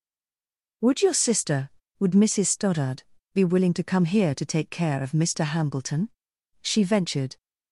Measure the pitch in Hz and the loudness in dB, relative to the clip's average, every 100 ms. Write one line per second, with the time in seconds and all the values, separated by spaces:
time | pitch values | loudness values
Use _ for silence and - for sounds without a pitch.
0 | _ _ _ _ _ _ _ _ 226 285 | _ _ _ _ _ _ _ _ 0 2
1 | 381 302 - 220 - 139 139 _ _ _ | 2 2 0 0 0 -2 -4 _ _ _
2 | 196 196 214 - 180 - 202 160 135 131 | 2 4 4 2 -2 0 -2 0 -2 -6
3 | _ - _ 190 180 185 185 170 - 185 | _ -20 _ 0 2 2 2 0 0 0
4 | 165 214 175 135 156 160 - - 170 139 | 2 2 0 -2 -4 -4 -4 -4 -2 -2
5 | 135 156 170 - 151 165 151 135 - 147 | -2 -2 -2 -2 -4 -2 -2 -4 -4 -4
6 | 214 _ _ _ _ _ - 220 185 214 | -4 _ _ _ _ _ -2 0 2 0
7 | 165 143 131 - _ _ _ | 0 -4 -6 -10 _ _ _